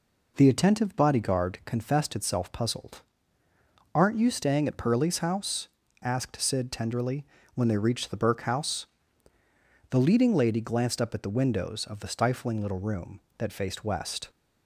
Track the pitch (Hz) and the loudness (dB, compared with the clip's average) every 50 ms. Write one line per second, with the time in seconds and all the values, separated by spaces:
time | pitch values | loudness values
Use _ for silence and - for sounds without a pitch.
0 | _ _ _ _ _ _ _ - 139 135 127 - - 190 214 - 226 190 - - | _ _ _ _ _ _ _ 6 6 6 8 6 4 4 4 4 0 -2 2 2
1 | 147 151 143 117 104 - 95 90 90 90 95 - - - - 113 - - 139 151 | 4 4 4 2 2 2 2 2 2 0 -4 -8 -10 -6 -6 -6 -2 0 0 0
2 | 147 - - 104 - - - 90 90 - - - 117 110 - - - - - - | 0 -2 -6 -6 -4 -2 -2 -4 -4 -6 -6 -6 -4 -4 -4 -8 -12 -16 -20 -20
3 | _ _ _ _ _ _ _ _ _ _ _ _ _ _ _ _ _ _ _ 147 | _ _ _ _ _ _ _ _ _ _ _ _ _ _ _ _ _ _ _ 4
4 | 180 208 233 220 226 247 - - - 143 139 147 151 127 - - - 117 117 120 | 4 4 4 2 0 0 0 0 0 0 2 2 0 -2 -4 -2 0 0 2 2
5 | 151 170 175 - - 170 185 202 - - - - - _ _ _ _ _ _ _ | 2 0 -2 -2 -2 -4 -4 -4 -4 -6 -6 -8 -8 _ _ _ _ _ _ _
6 | - 123 123 127 - - - - - - 139 131 123 127 - - 113 113 117 120 | -4 -4 -2 -2 -4 -8 -8 -6 -4 -2 -2 -2 -2 -4 -6 -6 -4 -4 -2 -2
7 | 123 123 135 147 143 _ _ _ _ _ _ 127 123 117 110 101 104 117 120 - | -2 -2 -4 -6 -8 _ _ _ _ _ _ 0 2 2 4 4 2 2 2 0
8 | - - - 107 117 113 117 - - 123 120 139 151 - - - - _ _ _ | -4 -8 -2 2 2 2 2 2 -2 -2 -2 -2 -2 -4 -6 -6 -8 _ _ _
9 | _ _ _ _ _ _ _ _ _ _ _ _ _ _ _ _ _ _ - 131 | _ _ _ _ _ _ _ _ _ _ _ _ _ _ _ _ _ _ 0 2
10 | 127 151 214 240 254 240 214 156 123 113 104 117 110 - 113 117 120 120 - - | 4 4 4 4 4 4 4 4 2 2 2 -2 -4 -2 -2 0 0 -2 0 -2
11 | 123 - - 104 - 98 101 127 135 135 110 95 90 82 - 107 - - 107 104 | -4 -4 -4 -8 -6 -4 -2 0 0 2 0 -2 -4 -4 -8 -10 -8 -10 -10 -12
12 | - 95 - - 117 123 127 - - 123 113 107 104 101 95 92 98 107 107 90 | -10 -12 0 2 2 2 2 -2 -4 -4 -4 -2 -2 -4 -4 -4 -2 -4 -4 -4
13 | - - 92 - _ _ _ - 117 110 - - 101 92 - - - 107 95 80 | -6 -10 -16 -18 _ _ _ -6 -6 -6 -4 -6 -6 -6 -6 -6 -4 -4 -2 -2
14 | - - - - - - _ _ _ _ _ _ _ | -4 -6 -8 -10 -10 -12 _ _ _ _ _ _ _